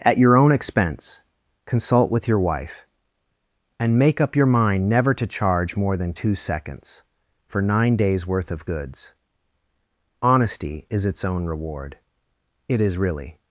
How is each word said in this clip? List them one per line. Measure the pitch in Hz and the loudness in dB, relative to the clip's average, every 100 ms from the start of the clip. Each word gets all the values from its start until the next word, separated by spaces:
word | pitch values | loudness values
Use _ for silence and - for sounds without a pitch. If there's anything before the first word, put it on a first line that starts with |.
At | 123 123 | 2 6
your | 123 | 6
own | 123 147 | 8 6
expense, | 139 - - 90 65 - - _ _ _ _ - | 4 0 0 0 -2 -12 -16 _ _ _ _ -4
Consult | 117 - 123 120 | -2 2 2 2
with | 113 - | 0 0
your | 107 | 0
wife, | 90 73 67 - _ _ _ _ _ _ _ _ _ _ | 0 -2 -8 -18 _ _ _ _ _ _ _ _ _ _
And | 117 117 | 0 4
make | 143 - | 4 2
up | 151 | 0
your | 143 135 | 2 2
mind | 123 107 95 98 | 4 2 2 2
Never | 117 131 | 2 2
to | 131 113 | -2 -4
charge | - 101 90 90 - | -2 0 0 -2 -2
More | 98 | -2
than | 92 90 | -2 -4
two | 85 110 98 | -4 -2 -2
seconds. | - 78 73 69 - - _ _ _ _ _ | -4 -6 -8 -16 -18 -20 _ _ _ _ _
For | 101 | -4
nine | 98 107 120 113 | 0 2 2 2
days | 101 95 | 2 0
worth | 87 92 87 | -2 -4 -4
of | 80 | -8
goods. | - 80 69 67 - _ _ _ _ _ _ _ _ _ _ _ | -6 -8 -8 -14 -18 _ _ _ _ _ _ _ _ _ _ _
Honesty | 123 131 113 - 76 76 _ | 2 2 2 -4 -8 -10 _
is | 107 | -4
its | 98 87 | -2 -2
own | 95 90 | -4 -4
reward | 85 78 80 73 69 - _ _ _ _ _ _ - | -4 -6 -8 -10 -12 -16 _ _ _ _ _ _ -4
It | 120 | 0
is | 104 90 | 0 0
really. | 95 76 69 - _ | -2 -4 -10 -18 _